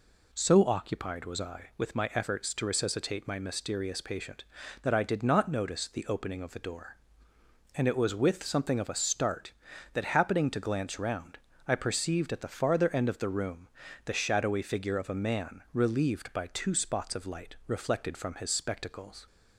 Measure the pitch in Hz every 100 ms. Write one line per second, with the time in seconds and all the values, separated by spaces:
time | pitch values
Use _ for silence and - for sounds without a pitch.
0 | _ _ _ - - 185 156 101 - -
1 | 95 87 87 87 87 87 - - 117 -
2 | 107 - 107 101 - - 107 95 104 107
3 | - 101 - 98 95 - - 101 95 90
4 | - 98 - - - - - - 131 110
5 | 104 107 120 165 202 131 92 85 - -
6 | - 101 95 92 87 - 92 85 - -
7 | _ - - _ - _ _ - 127 123
8 | 113 101 143 185 - 151 135 123 101 -
9 | - - 123 87 - _ - - - 120
10 | 107 151 180 175 143 107 104 101 98 -
11 | 107 104 82 - _ - - 127 120 -
12 | - 170 143 117 104 - 135 165 170 135
13 | 120 - 104 98 95 85 90 - - -
14 | - - - 104 107 101 - 104 98 98
15 | 95 95 104 113 82 - - 120 120 117
16 | 147 101 - 92 87 - 196 185 - 107
17 | - 98 95 85 85 - - 113 - 113
18 | - 85 95 - 95 - - 104 - -
19 | 98 - - _ _